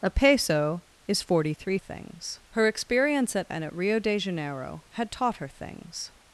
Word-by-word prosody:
A 190 - +3
peso 175 - +4 0.3
is 200 -1 +2
forty 160 -4 +2
three 190 +5 -2
things. 175 -2 -9
Her 220 -1 +4
experience 255 +2 +2
at 190 -3 -2
And 160 0 -5
at 150 - -9
Rio 205 +5 +1
de 210 -1 +1
Janeiro 155 -7 -5
had 235 -1 -4
taught 245 -4 -1
her 140 - -9
things. - - -11
195 Hz, 170 wpm, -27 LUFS, 160-225 Hz, 0.3 s, peso